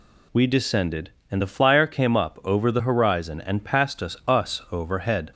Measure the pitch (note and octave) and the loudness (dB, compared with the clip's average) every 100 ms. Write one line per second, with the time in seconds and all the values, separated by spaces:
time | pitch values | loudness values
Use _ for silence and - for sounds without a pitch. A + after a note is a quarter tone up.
0 | _ - _ A#2 B2 C3 - A2 F2 D#2+ | _ -20 _ 0 2 0 0 -2 0 -4
1 | D#2+ _ _ G2 F#2+ - C3+ C#3+ D3+ - | -8 _ _ -4 -4 2 4 4 2 0
2 | B2 A#2 D#2 - - G2+ A#2 A#2 A#2+ A#2+ | 2 2 -2 -6 -2 0 2 0 0 2
3 | A2 F2+ E2 D#2 - G#2 - C3+ C#3 - | 2 2 -2 -8 -4 -4 0 0 0 -4
4 | F2 - - B2+ F#2 - - F2 D#2+ F#2 | -8 -6 0 0 0 -10 -8 -6 -4 -4
5 | A#2 G2+ D#2 | -2 -4 -4